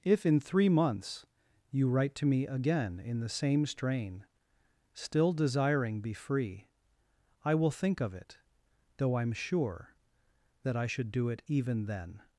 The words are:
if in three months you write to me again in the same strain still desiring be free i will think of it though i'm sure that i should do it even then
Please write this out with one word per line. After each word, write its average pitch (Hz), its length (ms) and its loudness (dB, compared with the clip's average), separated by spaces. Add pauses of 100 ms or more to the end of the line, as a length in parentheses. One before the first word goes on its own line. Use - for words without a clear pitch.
if 202 220 4
in 151 140 6
three 190 300 4
months 151 560 0 (460)
you 135 160 2
write 131 280 2
to - 100 -4
me 135 220 2
again 131 520 -2
in 117 200 -4
the 113 100 -4
same 143 360 0
strain 117 600 -6 (680)
still 165 380 0
desiring 139 720 0
be 110 120 -6
free 104 540 -4 (800)
i 151 100 2
will 160 160 2
think 185 300 -2
of 104 120 -2
it - 240 -16 (600)
though 127 180 0
i'm 117 160 0
sure 113 640 -4 (680)
that 127 120 -2
i 120 120 -2
should 117 260 -4
do 120 160 0
it 117 200 -6
even 123 380 -2
then 98 360 -8 (160)